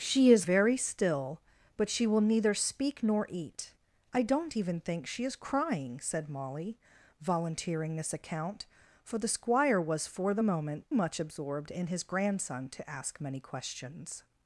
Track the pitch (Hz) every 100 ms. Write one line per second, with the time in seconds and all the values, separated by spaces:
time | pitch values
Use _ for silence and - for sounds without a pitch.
0 | - 269 254 226 175 185 214 262 - -
1 | 185 143 135 160 _ _ _ - 208 -
2 | 226 214 214 226 214 202 - - 277 -
3 | 220 214 - 175 143 - - _ _ _
4 | _ 247 233 277 330 226 180 170 - 170
5 | 160 - 254 - - 269 320 185 131 123
6 | - 165 151 139 135 143 180 226 _ -
7 | - _ 156 170 170 156 - 160 160 160
8 | 151 151 - 160 165 208 - _ - _
9 | - 233 220 - - 240 285 202 160 156
10 | - - 190 202 220 165 151 151 - 269
11 | 185 - 156 - 143 143 151 175 175 180
12 | - 185 202 196 - 127 131 - - 143
13 | - - 147 135 - 131 - - 127 151
14 | 170 - _ _